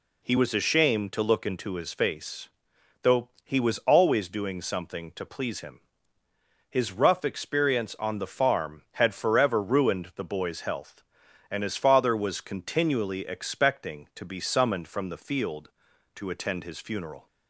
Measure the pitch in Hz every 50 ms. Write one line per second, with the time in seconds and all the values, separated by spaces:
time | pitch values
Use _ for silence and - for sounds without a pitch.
0 | _ _ _ _ _ - 123 127 127 117 - 104 - - - 160 160 143 117 107
1 | 104 98 - 113 107 107 110 - - 107 95 87 - 104 92 87 82 - - -
2 | 120 98 80 76 - - - - - _ _ _ _ _ _ _ _ _ _ _
3 | - 123 127 123 120 _ _ _ _ - 139 131 120 117 107 - _ - 143 170
4 | 185 160 131 110 95 90 92 104 101 98 92 90 85 - 101 92 87 _ - 85
5 | 85 80 - - 98 _ - - 135 120 107 - - 73 - - _ _ _ _
6 | _ _ _ _ _ _ _ _ _ _ _ _ _ _ - 127 120 101 92 95
7 | 131 170 185 - - 135 - - - _ - 143 147 139 131 120 113 104 - -
8 | 107 107 107 101 98 - - - 131 131 110 87 80 76 76 76 _ _ _ -
9 | 123 113 - - - 113 110 120 139 135 117 107 101 92 123 143 139 113 98 92
10 | 87 87 _ - 104 80 104 95 92 87 82 - - 107 85 69 67 - _ _
11 | _ _ _ _ _ _ _ _ _ _ 104 101 101 98 - - - 135 135 131
12 | 120 123 113 107 101 98 90 - - - 104 95 - - - 160 170 160 143 117
13 | 104 95 95 95 92 - 92 - - - - _ 139 139 139 - - 90 78 73
14 | 73 _ _ - 101 85 95 90 - - - 131 127 117 101 90 82 - - 104
15 | 95 90 82 - - - 139 135 110 90 78 76 76 - _ _ _ _ _ _
16 | _ _ _ - 104 92 87 - - 107 92 90 80 87 80 - - - 110 101
17 | 85 78 73 67 _ _ _ _ _